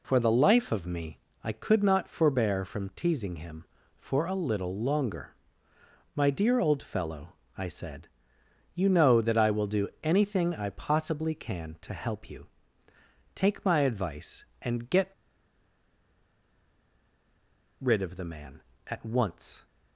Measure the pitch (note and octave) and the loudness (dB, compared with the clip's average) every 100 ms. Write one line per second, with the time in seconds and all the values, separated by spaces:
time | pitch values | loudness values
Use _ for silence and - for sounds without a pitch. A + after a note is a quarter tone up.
0 | - C3 A#2 A#2+ D3+ A#3+ - G#2 E2+ E2+ | 2 2 4 4 6 4 2 -4 -2 -6
1 | D#2+ - _ _ A2+ - - G#3+ G3 F#3+ | -6 -12 _ _ -8 -8 2 4 4 2
2 | - - D#3 C3 G#2+ F#2+ F#2+ G#2 G2 - | -2 0 2 4 2 0 -2 -6 -8 -4
3 | E3+ D3 G2 E2 E2 D#2+ - _ _ _ | -2 -2 -4 -6 -8 -12 -16 _ _ _
4 | - C3+ E3 F#3+ D3+ G#2 F2+ F#2+ B2 D3+ | -4 -2 -2 -2 -2 -2 -2 -4 -2 0
5 | B2 D#2+ - _ _ _ _ _ _ _ | -2 -6 -12 _ _ _ _ _ _ _
6 | _ - C#3+ C#3 G#3+ B3+ E3 C#3+ - F#2+ | _ 0 0 2 2 2 2 0 -2 -4
7 | E2 D2+ D#2 _ _ - F#2 - E2 D2 | -4 -6 -12 _ _ -6 -6 -6 -10 -10
8 | - _ _ _ _ _ _ - G3 F3+ | -16 _ _ _ _ _ _ -2 2 6
9 | C#3+ A#2 A2 A2+ A2 G#2+ G#2 G#2 G2+ _ | 6 6 4 4 4 2 0 0 0 _
10 | D#3 F#3 G3+ F#3 F3 D#3 G2+ - - D#3 | 2 2 2 0 -2 -2 -6 -6 -2 -2
11 | - D3 D#3+ D#3 - F2+ D#2+ D#2+ - F#2+ | 0 -4 -4 -6 -6 -6 -6 -10 -10 -6
12 | A#2 G#2+ - - - _ _ _ _ _ | -6 -6 -10 -14 -16 _ _ _ _ _
13 | _ _ _ - G3 G#3 G3 D#3+ C#3 G#2 | _ _ _ 0 0 0 0 2 2 0
14 | F2 D2 - - - _ B2 A#2+ A#2+ F#3 | -6 -6 -10 -12 -16 _ -4 -4 0 0
15 | F3+ _ _ _ _ _ _ _ _ _ | 0 _ _ _ _ _ _ _ _ _
16 | _ _ _ _ _ _ _ _ _ _ | _ _ _ _ _ _ _ _ _ _
17 | _ _ _ _ _ _ _ _ C3 G#2+ | _ _ _ _ _ _ _ _ 2 2
18 | F#2 E2+ F2 D#2 C#2+ C#2+ _ _ - A#2 | 2 -4 -8 -8 -14 -16 _ _ -10 -8
19 | A2 A#2+ G#2+ - - - _ _ _ | -2 0 0 -4 -14 -14 _ _ _